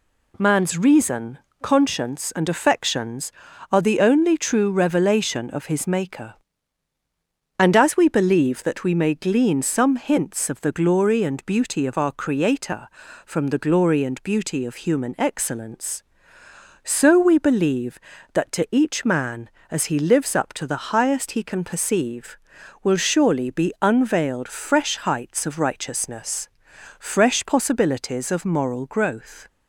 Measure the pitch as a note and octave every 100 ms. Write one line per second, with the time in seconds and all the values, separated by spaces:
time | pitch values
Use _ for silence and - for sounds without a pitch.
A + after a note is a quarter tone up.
0 | _ _ _ - G3+ G3 F3+ E3+ B3 D4
1 | - A#2+ A#2 C3 _ _ - F#3 F3+ -
2 | A#2+ C#3+ - - E3 E3+ C#4+ - - B2+
3 | A2+ A#2+ - - - - - G3 G3+ G#3+
4 | G#3 C#4+ E4+ D#4+ - A3 G3+ F#3+ F3+ F3
5 | F#3+ G#3+ - B2 A#2+ C#3+ - D#3 - F#3
6 | F#3 - A2+ - _ _ _ _ _ _
7 | _ _ _ _ _ - F#3 G#3 G#3 -
8 | E4+ A3 F#3 F#3+ C3 B2+ E3+ - F#3 E3+
9 | D#3 D3+ F#3 A3 B3 C#3 B2+ - C4 B3+
10 | - C#4+ D3+ - - C3+ D3+ D3+ E3+ F#3
11 | G3+ A3+ E3+ C3+ - G#3 B3 - C3+ C#3+
12 | D3 - - C#3 F3+ C#4 - G#2 B2+ -
13 | - - - E3 C#3+ C#3 D3+ F3 F3 D3+
14 | C3 B2+ - G#3+ - D3 A#2+ - - D3+
15 | B2 - F#3+ - - A#2 A2+ - - -
16 | _ _ _ - - - - _ - -
17 | C#4 F4 F4+ D#4+ D4 A#3 D#3+ B2+ A#2+ -
18 | - - - - - - E3 B3+ D4+ -
19 | A#3 E3 B2+ A#2 A2+ _ _ D#3 - D3+
20 | D#3 B3+ - D#3 - - C#3+ C#3+ - A3
21 | B3+ C#4 - A3+ G#3 F#3+ F3 E3+ - G3+
22 | A#2+ A#2+ - - _ - - - G3 F#3+
23 | - D#4 C#4 C3+ B2+ - E3+ - G3 A#3+
24 | B3 F#3+ D3 B2+ B2+ - - D4 D4 -
25 | - C3 B2 - D#3+ D3+ C#3+ - - B2+
26 | - A#2 - - - _ _ - - -
27 | - - A#3 - - C4+ - B3 F3+ C3
28 | - B2+ B2+ F3 F#3+ D#3+ C3 B2 C3+ A3
29 | G3+ A2 - - - _